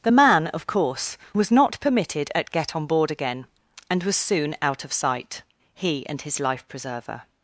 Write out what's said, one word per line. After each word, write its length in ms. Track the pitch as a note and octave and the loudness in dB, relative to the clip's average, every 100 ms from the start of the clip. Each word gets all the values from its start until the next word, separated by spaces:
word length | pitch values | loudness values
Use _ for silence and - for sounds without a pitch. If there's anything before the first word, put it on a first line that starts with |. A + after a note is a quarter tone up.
The 80 | A3+ | 6
man, 360 | B3 C#4+ F3 D#3+ | 6 8 6 2
of 180 | D#3 - | -6 -4
course, 520 | G3+ C#3+ C3 - - - | 0 0 -2 -8 -10 -6
was 160 | G#3 G3+ | -2 4
not 300 | A#3+ C#4 - | 4 4 2
permitted 500 | D4 A#3+ E3 D#3 D3 | 0 0 0 -6 -4
at 160 | E3+ - | -4 -2
get 240 | E3 D3+ | -4 -4
on 120 | D#3+ D3+ | -6 0
board 240 | D#3+ D#3 | 0 0
again, 360 | D3+ C3+ B2 C3 _ _ - _ | -2 -4 -6 -12 _ _ -20 _
and 120 | F3+ | 0
was 140 | F3+ F#3+ | 2 0
soon 400 | - F#3 D3 D#3 | 0 0 0 -2
out 220 | D3 C#3 | -2 -2
of 80 | C#3+ | -6
sight, 500 | - C#3 B2 - - _ _ _ | -2 0 -2 -6 -16 _ _ _
he 320 | - F#3 C#3+ - | -4 -2 -2 -4
and 160 | C#3 | -8
his 180 | D3+ - | -6 -2
life 260 | C3+ B2+ - | -2 -2 -8
preserver. 540 | C3+ C3 A#2+ - A2+ - _ | -12 -8 -8 -8 -12 -14 _